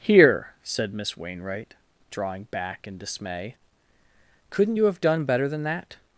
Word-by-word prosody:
Here!" 205 -4 +8
said 110 -2 -3
Miss 105 0 -4
Wainwright, 95 +5 -9 0.3
drawing 95 +1 -6
back 95 -2 -7
in 95 -2 -12
dismay; 90 -2 -8 0.9
"couldn't 215 +3 +2
you 215 0 +4
have 200 -2 +2
done 160 -2 +3
better 135 +1 +2
than 150 0 -5
that?" 160 +3 -5
110 Hz, 145 wpm, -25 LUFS, 95-160 Hz, 0.9 s, Here